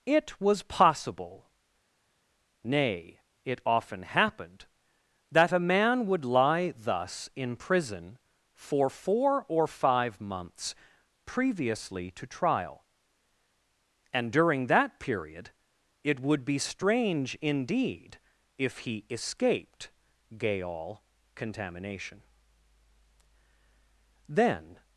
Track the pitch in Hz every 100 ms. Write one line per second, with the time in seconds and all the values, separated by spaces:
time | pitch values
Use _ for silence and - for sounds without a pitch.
0 | - 302 - - 196 202 - - 175 147
1 | - 92 87 92 _ _ _ _ _ _
2 | _ _ _ _ _ _ 113 143 131 90
3 | 85 - _ _ 131 123 113 117 - 95
4 | 92 165 160 - 85 92 - _ _ _
5 | _ _ _ 160 170 180 175 190 220 254
6 | 208 185 127 123 135 165 180 117 110 90
7 | 90 - - - 127 117 - 185 139 92
8 | 87 120 _ _ _ _ - 143 135 -
9 | - 220 277 277 - 160 156 - 143 127
10 | 120 98 101 92 87 - - - - _
11 | _ _ - - 262 196 123 107 - 95
12 | 90 - 127 - 170 120 85 71 _ _
13 | _ _ _ _ _ _ _ _ _ _
14 | _ 127 117 139 170 139 127 185 269 _
15 | - 104 78 80 - _ _ _ _ _
16 | 143 135 135 151 123 139 - - 196 240
17 | 220 160 127 - 151 143 127 233 220 85
18 | - - _ _ _ - 131 - - 107
19 | - 117 - - 254 131 - _ - _
20 | _ _ _ 110 110 98 90 85 82 107
21 | _ _ _ - 113 104 95 87 98 98
22 | - 101 _ _ _ _ _ _ _ _
23 | _ _ _ _ _ _ _ _ _ _
24 | _ _ - 151 240 90 80 80 _